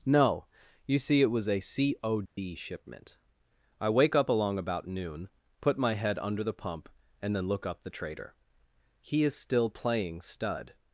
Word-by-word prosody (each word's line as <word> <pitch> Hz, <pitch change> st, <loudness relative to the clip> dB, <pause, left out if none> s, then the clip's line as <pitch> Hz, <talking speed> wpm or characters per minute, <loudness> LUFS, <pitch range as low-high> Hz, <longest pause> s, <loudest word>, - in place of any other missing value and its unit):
"No. 140 Hz, -2 st, +5 dB, 0.4 s
You 140 Hz, +1 st, +3 dB
see, 140 Hz, +1 st, +5 dB
it 125 Hz, -, +6 dB
was 115 Hz, -3 st, 0 dB
a 100 Hz, -2 st, +2 dB
C. 140 Hz, +8 st, +1 dB
O. 110 Hz, -1 st, 0 dB
D. 95 Hz, -2 st, -8 dB
shipment. -, -, -12 dB, 0.6 s
I 110 Hz, -, 0 dB
wake 135 Hz, +8 st, +6 dB
up 145 Hz, -, +5 dB
along 100 Hz, -2 st, +2 dB
about 90 Hz, -2 st, -4 dB
noon, 90 Hz, -1 st, -7 dB, 0.3 s
put 145 Hz, -1 st, +3 dB
my 120 Hz, -4 st, +2 dB
head 105 Hz, -2 st, -1 dB
under 105 Hz, +2 st, -2 dB
the 110 Hz, 0 st, -2 dB
pump, 85 Hz, -3 st, -8 dB, 0.3 s
and 100 Hz, +1 st, -1 dB
then 95 Hz, -2 st, -2 dB
look 100 Hz, 0 st, -2 dB
up -, -, -6 dB
the -, -, -8 dB
trader. 75 Hz, 0 st, -9 dB, 0.7 s
He 150 Hz, +1 st, +1 dB
is 145 Hz, -1 st, +2 dB
still 120 Hz, -3 st, +1 dB
playing 100 Hz, -8 st, -2 dB
stud. -, -, -6 dB
105 Hz, 180 wpm, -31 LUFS, 95-130 Hz, 0.7 s, it